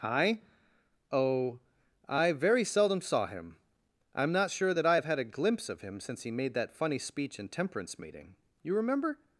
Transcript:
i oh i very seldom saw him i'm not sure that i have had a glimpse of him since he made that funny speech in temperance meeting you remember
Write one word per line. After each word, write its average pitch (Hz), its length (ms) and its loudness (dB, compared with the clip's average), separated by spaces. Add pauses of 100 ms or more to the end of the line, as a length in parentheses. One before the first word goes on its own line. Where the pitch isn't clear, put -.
i 160 400 2 (720)
oh 131 480 2 (480)
i 165 240 2
very 196 320 4
seldom 196 380 4
saw 113 240 0
him 85 320 -10 (560)
i'm 147 180 0
not 190 200 2
sure 185 220 0
that 165 140 2
i 170 100 6
have 160 100 4
had 151 140 -2
a 127 60 -2
glimpse 131 440 -2
of 95 140 -8
him 98 180 -8
since - 220 -8
he 120 80 -6
made 123 240 -2
that 113 200 -2
funny 151 240 -2
speech - 420 -6
in 101 80 -8
temperance 160 500 -6
meeting 78 380 -16 (260)
you 170 140 -4
remember 277 420 0 (220)